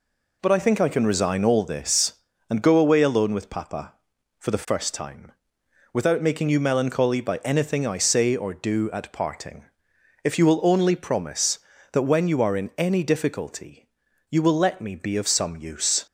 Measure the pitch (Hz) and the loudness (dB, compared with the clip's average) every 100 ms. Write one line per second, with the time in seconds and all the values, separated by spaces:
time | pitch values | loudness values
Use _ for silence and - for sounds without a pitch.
0 | _ _ _ _ 190 190 226 208 165 135 | _ _ _ _ 0 2 2 2 2 2
1 | 110 92 92 95 107 117 85 73 - - | 2 2 0 2 2 2 0 -6 -2 -2
2 | - - _ _ _ 117 156 160 151 156 | -2 -6 _ _ _ 0 4 6 6 4
3 | 147 117 107 104 - 92 80 76 73 _ | 4 2 0 -2 -6 -12 -8 -10 -12 _
4 | _ _ _ _ - 104 - 98 - - | _ _ _ _ -4 -4 -2 -4 -4 -8
5 | 71 69 85 _ _ _ _ _ _ 120 | -12 -14 -20 _ _ _ _ _ _ -2
6 | 165 170 156 151 151 147 139 131 131 127 | 0 2 0 0 0 2 2 0 0 0
7 | 127 127 120 90 123 147 151 143 131 92 | 0 0 -4 -6 -2 -2 0 -2 -4 -2
8 | - 123 120 127 98 87 110 110 110 98 | 0 2 2 0 -4 -6 -2 -2 -2 -6
9 | - - 85 - - 73 73 _ _ _ | -10 -8 -6 -6 -16 -16 -20 _ _ _
10 | _ _ 147 160 160 160 175 185 185 180 | _ _ -4 4 4 6 4 4 2 0
11 | - 117 80 67 - - _ _ _ 139 | -2 -4 -4 -4 -4 -4 _ _ _ -2
12 | 135 156 175 151 110 98 95 - 175 190 | 2 2 2 2 2 0 -4 -4 0 0
13 | 147 151 147 - 76 - - - _ _ | 0 0 0 -4 -10 -12 -18 -20 _ _
14 | _ _ _ 156 160 156 180 - 110 90 | _ _ _ 0 2 2 0 -2 -10 -8
15 | 104 101 98 - 90 82 80 76 - - | -4 -2 0 -2 -2 -6 -12 -6 -2 -2
16 | - | -4